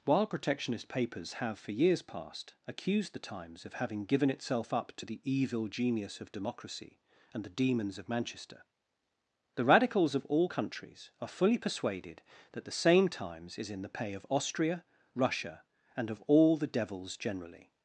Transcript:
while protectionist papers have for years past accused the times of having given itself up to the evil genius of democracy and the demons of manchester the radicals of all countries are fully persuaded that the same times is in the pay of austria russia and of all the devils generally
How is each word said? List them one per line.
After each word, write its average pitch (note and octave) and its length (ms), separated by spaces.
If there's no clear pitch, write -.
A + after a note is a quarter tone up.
while E3+ 220
protectionist C#3+ 600
papers A#2 460
have A2+ 260
for - 120
years D3+ 300
past - 540
accused F#3+ 460
the - 60
times E2 460
of - 100
having G#2+ 300
given C3+ 260
itself A#2+ 420
up A#2 220
to - 100
the G#2+ 220
evil B2 420
genius A2+ 540
of G#2 100
democracy - 680
and A2 100
the G#2+ 60
demons A2 500
of F#2 80
manchester - 560
the B2 100
radicals F3 500
of C3 120
all D#3+ 200
countries - 640
are A#2 80
fully G#3+ 300
persuaded F#2 640
that A2+ 140
the - 140
same F3+ 300
times E2+ 480
is G#2 140
in F#2+ 100
the G2 80
pay G#2 240
of G2 160
austria D#3+ 560
russia A#2+ 480
and A2+ 140
of G#2+ 180
all D#3+ 300
the D3 100
devils G2 480
generally F2 560